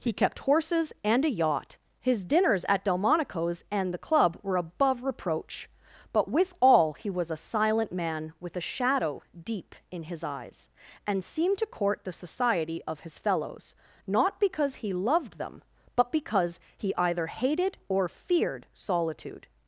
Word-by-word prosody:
He 235 - -1
kept - - +1
horses 320 +3 +3
and 225 +6 +4
a 315 - +3
yacht. 165 - -1 0.2
His 245 -7 +1
dinners 230 - +4
at 200 -1 +3
Delmonico's 185 - +1
and 190 -3 -1
the 175 - -7
club 300 - +4
were 195 -2 -1
above 245 +10 +1
reproach. 180 -12 -4 0.4
But - - +2
with 365 +2 +1
all 170 -12 +7
he 205 +7 -7
was 180 -3 -2
a 160 - -3
silent 215 +3 +1
man 160 -3 -4
with 175 0 -8
a 175 - -3
shadow 255 - 0 0.2
deep 200 +3 -7 0.2
in 175 -2 -7
his 165 0 -7
eyes, - - -7 0.4
and 195 -2 0
seemed 365 - +1
to 445 - 0
court 205 - -1
the 185 - -6
society 170 -3 0
of 160 -1 -6
his 165 -2 -5
fellows, - - -2 0.3
not - - +2
because 310 -9 +1
he 210 -4 -5
loved 230 - 0
them, - - -9 0.3
but 245 0 +3
because 195 - 0 0.2
he 195 -2 -2
either 175 -2 +1
hated 305 - 0
or 190 -1 +2
feared 350 - -1
solitude. 170 -4 -3
200 Hz, 160 wpm, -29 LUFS, 175-265 Hz, 0.4 s, all